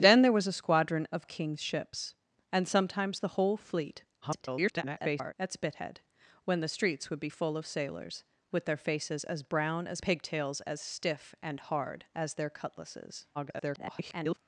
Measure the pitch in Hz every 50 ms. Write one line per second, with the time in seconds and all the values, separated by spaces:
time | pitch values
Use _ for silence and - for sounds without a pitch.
0 | 180 196 220 254 254 254 226 208 185 196 180 - - - 160 160 160 - 170 156
1 | 156 - - 170 - - - - 165 151 151 147 - - - 151 - _ - -
2 | - - - _ _ _ _ _ _ _ - 185 185 - - 196 190 180 - 202
3 | 196 196 190 - - 185 - - 190 196 214 208 - - - 170 147 143 - -
4 | - _ _ _ - - 156 - - 131 127 135 175 220 _ 170 143 135 151 -
5 | - 160 147 147 127 - - - 185 185 - - - 156 - - - - - -
6 | _ _ _ _ - - - _ _ - 180 175 160 156 - - 220 190 147 135
7 | - - 170 143 151 151 - - 175 156 151 156 156 - - 160 143 139 - 85
8 | - 170 - - _ _ _ _ _ _ - 175 - - 151 143 - 165 156 151
9 | - - 156 147 - - 170 151 135 _ 165 156 151 156 165 170 175 170 175 165
10 | - 185 180 151 - - 165 156 143 139 143 - - - 151 147 - - - -
11 | - 175 151 147 - - - _ - 165 143 135 - - 160 147 131 - - -
12 | - _ _ 165 160 151 - - 151 147 - - - - _ - - - - -
13 | 50 - - - - _ _ 147 143 - - 135 - 147 143 - - - - -
14 | - - - 180 156 156 175 - _